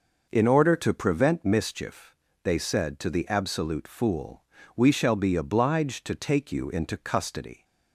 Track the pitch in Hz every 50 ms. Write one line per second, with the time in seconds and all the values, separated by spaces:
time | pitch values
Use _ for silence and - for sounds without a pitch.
0 | _ _ _ _ _ _ - 117 107 117 131 143 151 165 165 - - 113 95 -
1 | - 104 85 82 131 151 175 170 - 95 104 110 - - - - - 52 - -
2 | - - _ _ _ _ _ _ _ 95 85 80 - - - 110 85 73 69 _
3 | - 90 76 85 82 - 104 101 98 92 - - 85 78 80 73 - - - -
4 | 123 113 87 76 64 55 57 - _ _ _ - - - _ - 120 139 143 -
5 | - 123 113 101 101 95 90 85 73 71 101 113 120 139 160 160 156 135 113 -
6 | _ - 82 - - - 143 143 - - - 67 64 - - 85 82 - - -
7 | _ - - 98 - - - 69 64 62 62 _ _ _ _ _ _ _